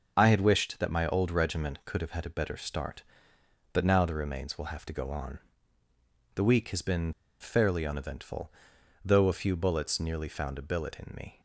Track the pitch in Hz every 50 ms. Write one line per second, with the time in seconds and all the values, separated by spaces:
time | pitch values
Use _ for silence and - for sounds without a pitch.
0 | _ _ _ 101 107 113 110 98 98 104 101 - - - - - - - 80 85
1 | 82 80 - 95 92 87 85 85 82 78 - 80 78 73 69 - _ - - 85
2 | 82 - - 85 78 82 - 82 78 - - - - - - 82 71 - - -
3 | - _ - - _ _ _ _ _ _ _ _ _ _ _ 87 87 92 95 92
4 | 90 80 80 76 73 73 69 67 65 65 - - 76 - 78 76 - - 78 71
5 | 65 67 73 73 - 65 - - _ _ _ _ _ _ _ _ _ _ _ _
6 | _ _ _ _ _ _ _ - 101 110 127 117 - - - 92 - - 90 85
7 | 85 80 78 _ _ _ _ _ - - - 120 110 98 90 85 80 73 73 71
8 | 69 71 69 - - - - 78 82 - _ - - - _ _ _ _ _ _
9 | - 98 101 101 98 95 90 - - 101 92 85 92 92 85 78 73 - - -
10 | 85 82 82 80 78 76 - - 76 69 69 67 71 76 87 85 76 67 - -
11 | - - - - - - - _